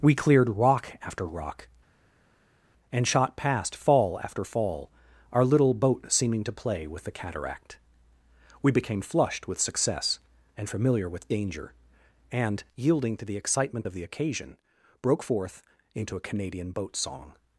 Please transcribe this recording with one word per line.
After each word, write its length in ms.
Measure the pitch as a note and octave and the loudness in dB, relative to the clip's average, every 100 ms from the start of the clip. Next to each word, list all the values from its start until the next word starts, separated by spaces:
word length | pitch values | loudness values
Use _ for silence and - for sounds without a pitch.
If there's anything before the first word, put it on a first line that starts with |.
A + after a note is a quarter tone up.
We 120 | D3 | 6
cleared 420 | C#3+ D#3 C#3 A#2+ G2+ | 6 6 6 6 4
rock 360 | B2 C3+ - - | 4 4 0 -12
after 240 | - - F2 | -12 -8 -6
rock, 400 | E2 D2 - - _ _ _ _ _ _ _ _ _ _ _ _ | -6 -8 -12 -20 _ _ _ _ _ _ _ _ _ _ _ _
and 160 | C#3+ B2 | 0 2
shot 280 | C3+ B2+ | 4 2
past 400 | - C#3+ B2 - | 0 -2 0 -4
fall 460 | - - C#3 G2 F#2+ | -2 4 4 4 -2
after 220 | - - | -8 -8
fall, 480 | F#2+ A#2 G#2 D#2 C2+ _ _ _ _ | -4 -2 -2 -4 -10 _ _ _ _
our 140 | B2 | 2
little 280 | B2+ D3 C3+ | 6 6 6
boat 380 | A2+ C3+ A#2+ - | 4 2 2 0
seeming 320 | - A#2+ A2+ | 0 0 0
to 100 | G#2 | -4
play 360 | G2+ B2 F2+ D#2 | -6 -4 -4 -6
with 160 | E2+ | -10
the 80 | - | -10
cataract. 680 | - F#2 D#2 C2+ C#2 _ - _ _ _ _ _ _ _ - | -10 -10 -8 -8 -10 _ -20 _ _ _ _ _ _ _ 0
We 120 | C#3 | 2
became 280 | A#2+ - G#2 | 2 0 -4
flushed 460 | - - G#2+ - - | 0 0 0 -2 -8
with 140 | F#2+ | -4
success, 580 | - - - G2+ - - _ _ _ - | -2 0 -2 -2 -4 -4 _ _ _ -10
and 120 | G#2 | -6
familiar 400 | A2 B2+ A#2 F2+ | 0 2 2 0
with 200 | F2 - | -8 -4
danger; 460 | G#2+ G2+ E2 - _ _ _ _ _ _ | -2 -2 -6 -14 _ _ _ _ _ _
and, 320 | B2+ A2+ G#2 - | -2 -2 -2 -8
yielding 420 | - C3+ D#3+ B2 A2 | -2 0 2 0 -4
to 60 | |
the 120 | G2+ G2+ | -6 -6
excitement 500 | - D3 C3+ A#2 | -2 -2 0 -4
of 80 | G2+ | -6
the 120 | F2+ | -8
occasion, 520 | E2+ - D#3 - C2+ C2 _ _ _ _ | -10 -4 -4 -4 -10 -20 _ _ _ _
broke 200 | B2 D#3+ | 0 0
forth 400 | - A2+ F#2 - _ _ _ | 0 -2 -2 -10 _ _ _
into 220 | - G#2 F#2+ | -10 -8 -8
a 80 | |
Canadian 460 | - G#2 F#2+ F2+ F2+ | -6 -6 -4 -6 -6
boat 260 | F#2 F#2+ | -6 -6
song. 380 | - E2+ - C#2+ - _ | -8 -8 -10 -18 -20 _